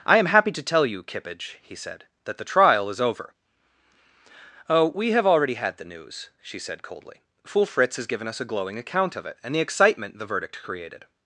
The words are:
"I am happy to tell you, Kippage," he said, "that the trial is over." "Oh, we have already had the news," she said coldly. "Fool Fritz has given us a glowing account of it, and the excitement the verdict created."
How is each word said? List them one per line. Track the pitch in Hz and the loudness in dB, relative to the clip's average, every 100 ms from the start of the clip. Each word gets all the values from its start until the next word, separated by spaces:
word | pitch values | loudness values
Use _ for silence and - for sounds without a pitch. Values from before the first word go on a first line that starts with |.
"I | - 214 | 6 4
am | |
happy | 180 214 208 | 8 6 4
to | 160 | -6
tell | 135 165 | 0 2
you, | 139 98 | 2 -2
Kippage," | - 101 87 87 - - | -8 -10 -8 -12 -14 -18
he | _ | _
said, | 90 - 85 - _ | -12 -12 -14 -20 _
"that | - 104 | -12 -10
the | - | -2
trial | 185 190 107 101 | 6 6 6 0
is | 101 | -2
over." | 123 107 - _ _ _ _ _ _ _ _ _ _ - - - - | -2 -2 -12 _ _ _ _ _ _ _ _ _ _ -20 -20 -20 0
"Oh, | 165 160 | 2 4
we | 175 226 | 0 0
have | 226 196 | 2 4
already | 165 139 | 4 4
had | 117 104 90 | -2 -4 -6
the | |
news," | 85 85 71 - - _ | -14 -14 -14 -16 -18 _
she | - 98 | -14 -12
said | - 80 | -10 -12
coldly. | - - - - _ _ | -12 -16 -16 -20 _ _
"Fool | - 202 196 | -4 0 0
Fritz | - 127 - | 2 2 0
has | 113 | -8
given | 113 113 | -6 -6
us | 110 | -8
a | |
glowing | 120 107 95 107 | -6 -4 -4 -8
account | - 185 190 | -4 -2 -2
of | - 82 | -4 -12
it, | - | -12
and | 120 | -6
the | 156 | -4
excitement | 156 - 202 - 101 107 | -4 2 2 2 -10 -12
the | |
verdict | 104 98 82 - | -6 -6 -6 -14
created." | - 90 82 - - _ | -12 -10 -12 -16 -20 _